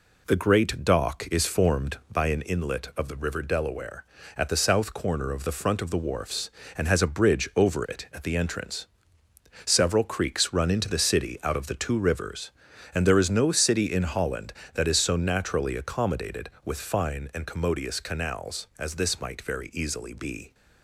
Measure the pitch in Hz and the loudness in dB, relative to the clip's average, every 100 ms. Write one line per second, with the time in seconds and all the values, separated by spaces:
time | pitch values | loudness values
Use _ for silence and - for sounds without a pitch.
0 | _ _ - 92 104 104 110 - 73 87 | _ _ 0 2 6 6 4 0 4 4
1 | 62 - - 82 - - 90 71 69 - | 2 -4 -2 0 0 4 4 4 -2 -6
2 | _ 82 78 76 - 90 76 67 - - | _ 0 0 0 -2 -2 -2 -4 -6 -6
3 | 69 71 73 78 71 80 76 65 62 - | -6 -4 -4 -4 -2 -2 -2 -6 -10 -12
4 | _ - - - 71 87 - 98 110 - | _ -20 -14 -6 -2 0 4 2 2 -4
5 | 101 78 67 69 76 - - 107 92 87 | -2 -2 -2 -2 -4 -2 0 0 -2 -2
6 | 78 62 - - - - - - 80 92 | -2 -6 -6 -8 -8 -12 -12 -4 2 4
7 | 85 76 107 69 - - 101 78 58 - | 4 4 4 4 2 4 4 2 -6 -8
8 | - - 80 85 85 - - - - _ | -12 -8 -4 0 -2 -4 -8 -12 -12 _
9 | _ _ _ _ _ - - - 90 107 | _ _ _ _ _ -12 0 4 6 4
10 | - - 76 - - 90 82 101 - 78 | 2 0 -2 0 0 2 2 0 0 0
11 | - 92 60 62 76 76 67 - - 120 | 2 2 0 -6 -2 -2 -4 -6 -2 2
12 | 92 78 50 - - _ - - - - | 2 2 -4 -10 -14 _ -20 -20 -6 2
13 | 92 95 90 101 147 160 - 113 98 92 | 6 6 6 4 2 4 4 4 2 0
14 | 85 95 80 58 53 - - - 82 78 | 0 0 -2 -2 -8 -16 -8 -2 2 2
15 | - 85 90 92 95 80 69 64 - - | 2 2 2 0 0 -2 -2 -4 -6 -2
16 | 113 65 55 - - - - - - 104 | 0 0 -6 -10 -12 -12 -8 -8 -2 -2
17 | 80 69 69 82 80 82 85 80 64 - | -2 -4 -8 -10 -8 -2 0 0 -4 -8
18 | - 80 82 53 50 - - - 76 82 | -6 -6 -4 -6 -8 -12 -12 -10 -8 -2
19 | 90 - 64 65 - 65 62 76 78 - | -2 -2 -6 -8 -6 -6 -6 -6 -4 -6
20 | 58 60 76 55 - _ _ _ | -10 -10 -10 -10 -14 _ _ _